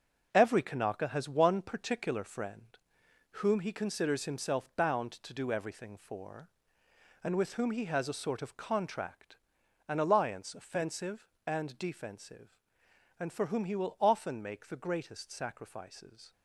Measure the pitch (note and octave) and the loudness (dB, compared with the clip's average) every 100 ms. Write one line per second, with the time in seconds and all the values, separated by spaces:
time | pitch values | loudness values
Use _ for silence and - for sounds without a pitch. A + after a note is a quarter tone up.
0 | _ _ _ F#3 A3 A3 - C#3 A2 G#2 | _ _ _ 8 8 6 2 2 2 2
1 | D3+ D3 C#3+ C#3 E3 G3 - - - A#3+ | -2 -2 0 6 6 6 -2 -8 -4 -2
2 | - A#2 G2 - G2+ G#2+ A2+ - _ _ | 0 -2 -4 -6 -6 -6 -20 -20 _ _
3 | _ _ _ - G3+ G#3 F3+ - G#3+ - | _ _ _ 0 2 2 0 -4 -4 0
4 | D#3+ C#3+ - C#3 - C3+ - - E3 B2+ | 2 2 -2 -4 0 0 0 2 2 2
5 | A#2 - - C3 B2+ A2 G2+ - G#2+ G2+ | -2 -8 -10 -4 0 0 -2 -10 -14 -16
6 | - G2+ G2 G#2 E3+ _ _ _ _ _ | -12 -12 -10 -14 -18 _ _ _ _ _
7 | - _ E3 F3+ F#3+ - A#3+ A3 G3+ D3 | -20 _ -2 0 0 0 -2 -2 0 0
8 | C3+ C#3+ D#3+ B2 C#3 - - A3 F3+ - | 0 -4 -4 -4 -6 -10 -2 -2 0 -6
9 | F2+ - - - _ _ _ _ - D3+ | -8 -10 -20 -20 _ _ _ _ -4 0
10 | D#3 G#3 C#3+ F#2+ - - - F#3 D#3+ - | 6 6 4 -2 -10 -16 -6 -2 -2 -4
11 | F3+ G#3+ - _ - D#3 D3+ B2+ F3+ - | -8 -10 -16 _ -4 -2 -4 -4 -6 -6
12 | A2+ G2+ - - - _ _ _ _ _ | -10 -10 -16 -18 -20 _ _ _ _ _
13 | _ _ E3+ - F3 A3+ F#3 G3+ F#3 - | _ _ -8 -2 0 0 -2 -2 -4 4
14 | G#3 A3 E3+ A#2+ G#2 G#2 - C#3 - E3+ | 4 4 0 -6 -6 -10 -12 -8 -4 -4
15 | - G#2+ - - B2 - A2 G#2 F#2 - | -4 -14 -14 -8 -8 -8 -14 -12 -14 -16
16 | - - - _ | -20 -20 -20 _